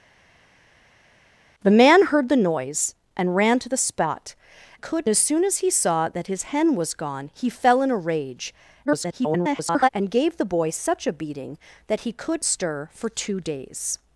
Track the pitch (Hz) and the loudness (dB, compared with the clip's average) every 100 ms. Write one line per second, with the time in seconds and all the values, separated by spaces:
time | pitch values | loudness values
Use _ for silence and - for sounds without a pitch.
0 | _ _ _ _ _ _ _ _ _ _ | _ _ _ _ _ _ _ _ _ _
1 | _ _ _ _ _ _ 202 214 262 349 | _ _ _ _ _ _ 4 8 8 8
2 | 339 294 254 277 180 151 131 151 - _ | 6 2 2 2 2 0 -4 -6 -6 _
3 | _ - 180 180 214 247 233 262 - - | _ -4 0 2 4 2 0 -4 -4 -2
4 | 160 135 - - _ - - - - 330 | -4 -4 -12 -20 _ -20 -20 -20 -6 -2
5 | 311 208 - 311 392 381 370 - 190 160 | 0 0 2 0 0 0 -2 0 0 0
6 | 160 175 170 190 - 285 330 220 160 - | -2 -4 -6 -8 -4 0 2 2 -2 -6
7 | 151 139 143 - 247 - 254 254 269 226 | -8 -8 -12 -6 -6 2 4 4 2 -2
8 | 165 160 135 123 - _ - _ - 294 | -2 -2 -4 -10 -14 _ -20 _ -2 -2
9 | 180 - 254 359 175 185 151 165 262 208 | -4 -4 -2 0 0 -2 -2 0 0 0
10 | 196 226 320 - 226 170 160 - - 349 | 0 0 0 -2 -2 0 -2 -4 -4 -4
11 | 262 156 156 139 127 143 - - _ 214 | -4 -6 -10 -10 -12 -16 -20 -20 _ -4
12 | 240 - - 320 - - 175 147 151 - | -4 -8 -6 -4 -4 -4 -4 -6 -10 -10
13 | 226 - - 196 165 139 - - - - | -10 -8 -6 -6 -6 -8 -10 -10 -8 -10
14 | _ | _